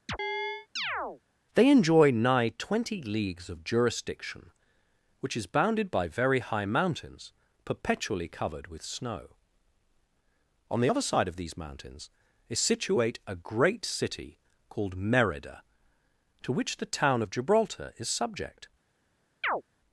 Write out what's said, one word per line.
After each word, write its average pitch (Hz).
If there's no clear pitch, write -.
They 240
enjoy 160
nigh 117
twenty 214
leagues 101
of 82
jurisdiction, -
which 135
is 107
bounded 208
by 90
very 131
high 107
mountains 117
perpetually 107
covered 76
with 82
snow. 107
On 117
the 123
other 262
side 107
of 85
these 85
mountains 69
is -
situate 175
a 98
great 139
city -
called 95
Merida, 98
to -
which 226
the -
town 131
of 107
Gibraltar 139
is 117
subject. -